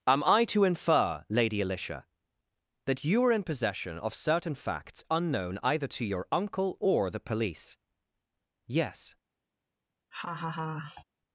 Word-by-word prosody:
'Am 135 +3 +6
I 230 +2 +7
to 210 -3 +4
infer, 170 -3 +3
Lady 110 -1 +2
Alicia, 95 -1 -4 0.8
that 135 +1 -1
you 215 +11 +4
are 250 - +6
in 220 -3 +2
possession 110 - -2
of 110 +2 -4
certain 160 0 +1
facts - - -5
unknown 140 - -1
either 140 +4 +1
to 120 - -2
your 95 -3 -3
uncle 190 0 -1
or 100 - +2
the - - -6
police?' 110 -6 -4 0.9
'Yes.' - - -2
135 Hz, 120 wpm, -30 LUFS, 105-175 Hz, 0.9 s, I